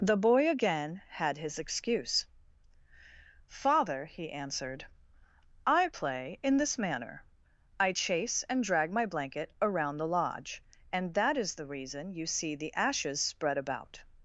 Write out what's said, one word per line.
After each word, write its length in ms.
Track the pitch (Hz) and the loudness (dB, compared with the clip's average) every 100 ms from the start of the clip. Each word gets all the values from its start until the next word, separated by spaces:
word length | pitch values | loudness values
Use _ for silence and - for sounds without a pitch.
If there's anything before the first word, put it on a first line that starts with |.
The 140 | 190 208 | 4 6
boy 320 | 220 254 311 | 6 6 6
again 540 | 285 208 156 151 180 - | 4 2 2 -2 -8 -12
had 300 | - 156 147 | -2 0 0
his 220 | 156 156 | -4 -6
excuse. 640 | 156 - - 240 120 - - - - - - - - - - - - - - | -6 -4 0 -2 0 -2 -4 -20 -20 -20 -20 -20 -20 -20 -20 -20 -20 -20 -18
"Father," 600 | - 269 311 202 135 160 | 0 4 4 4 -2 -6
he 260 | - 156 | -8 -8
answered, 540 | 143 139 - 131 131 - - - - - - - - - | -6 -6 -6 -6 -8 -12 -18 -20 -20 -20 -20 -20 -2 2
"I 240 | 320 359 | 4 4
play 500 | - 147 127 131 - | 0 -2 -2 -6 -4
in 140 | 269 277 | 2 4
this 200 | 190 - | 4 0
manner: 460 | 190 127 117 - - _ _ _ _ - | -2 -2 -6 -14 -20 _ _ _ _ 0
I 140 | 190 | 0
chase 520 | 185 - 170 233 - - | 2 0 0 0 -4 -2
and 120 | 262 | -2
drag 300 | 202 170 160 | 2 2 2
my 140 | 214 220 | 0 -2
blanket 480 | 165 135 147 160 - | -2 -4 -6 -8 -2
around 340 | 208 180 147 147 | 0 2 0 -2
the 120 | 160 | 0
lodge, 540 | 175 147 - - - - - - | 2 0 -4 -10 -14 -18 -20 -6
and 220 | 185 180 | -4 0
that 240 | 185 233 294 | 2 2 2
is 180 | 190 - | -2 -6
the 100 | 143 | -8
reason 460 | 139 131 143 175 | -8 -8 -8 -8
you 140 | 175 160 | -6 -4
see 300 | - 160 147 | -4 -4 -4
the 180 | 151 | -4
ashes 480 | - 233 277 147 143 | 0 0 0 -2 -2
spread 340 | - - 151 143 | -4 -2 0 0
about." 480 | 135 123 - - - - | -2 -6 -8 -18 -20 -20